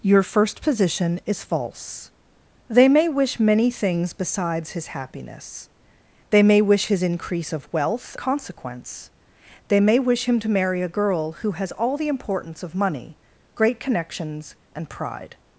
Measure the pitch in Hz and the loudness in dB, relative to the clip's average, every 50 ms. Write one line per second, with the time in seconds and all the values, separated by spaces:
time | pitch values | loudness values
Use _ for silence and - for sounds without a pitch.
0 | - 190 202 196 185 - - 208 214 208 - - - 320 262 202 196 165 - - | 4 6 6 6 4 4 2 2 2 2 -2 -4 -2 -2 2 2 0 0 0 -2
1 | 180 170 170 165 _ - 160 - - _ 170 147 123 - - - - - - - | -2 -2 -2 -4 _ -6 -6 -6 -4 _ -4 -4 -4 -6 -10 -14 -16 -16 -16 -16
2 | - - _ _ _ _ _ _ _ _ _ _ _ _ 226 240 254 269 277 302 | -18 -20 _ _ _ _ _ _ _ _ _ _ _ _ 6 6 6 8 6 6
3 | 339 339 277 277 277 247 - - 220 214 214 220 233 247 240 - - 190 175 170 | 4 2 2 0 0 0 2 2 4 4 4 4 2 0 0 0 -2 0 0 0
4 | 170 175 - - 185 - - - 180 170 165 165 160 - - 175 156 - - - | -2 -2 -4 -6 -6 -4 -4 -4 -4 -2 -4 -4 -6 -6 -10 -10 -10 -8 -10 -10
5 | 131 - - 139 127 113 110 - - - - - - _ _ _ _ _ _ _ | -10 -10 -12 -14 -14 -14 -14 -16 -18 -18 -18 -18 -18 _ _ _ _ _ _ _
6 | _ _ _ _ _ _ - 208 208 208 208 208 214 196 202 196 - - 208 175 | _ _ _ _ _ _ 4 6 8 8 6 6 6 6 4 2 4 0 0 0
7 | 180 180 170 170 - - 180 170 165 - 170 147 - - - 160 143 160 208 247 | 2 -2 -2 -4 -4 -4 -4 -4 -4 -4 -6 -8 -6 -4 -2 -2 0 0 -2 -4
8 | - - - - - 262 269 294 - - - - - 127 123 123 - - - - | -6 -14 -16 -6 -4 -2 -2 -2 -4 -10 -14 -12 -12 -12 -12 -12 -14 -16 -16 -18
9 | - - _ _ _ _ _ _ _ - - - _ _ 202 202 202 214 226 269 | -18 -20 _ _ _ _ _ _ _ -20 -20 -20 _ _ 2 4 6 6 4 4
10 | 254 247 247 233 - 240 240 226 208 214 214 196 185 185 185 180 180 175 170 208 | 4 2 0 0 2 0 0 0 0 0 0 0 0 0 0 -2 -4 -2 -2 -2
11 | 208 208 185 165 156 156 160 - - 214 170 160 196 180 - - 226 254 277 285 | 0 0 0 0 -2 -4 -6 -4 -4 -4 -2 -2 -6 -6 -4 -4 -2 -2 -2 -2
12 | 311 302 285 247 - - 196 185 - 165 160 - - 165 160 190 202 190 156 123 | -2 -2 -2 -4 -4 -4 -4 -4 -4 -8 -12 -10 -12 -8 -2 -2 -2 0 -2 -4
13 | 117 117 - _ _ _ _ _ _ _ _ - 220 220 247 - - 269 233 175 | -10 -12 -18 _ _ _ _ _ _ _ _ 0 0 0 0 -2 -4 -2 -2 -2
14 | 160 - - - 165 156 151 151 151 - - _ _ _ _ 151 165 - - - | -4 -6 -8 -8 -8 -8 -8 -10 -12 -14 -20 _ _ _ _ -12 -12 -12 -8 -8
15 | 156 120 113 113 - - - _ _ _ _ | -8 -8 -8 -10 -12 -16 -20 _ _ _ _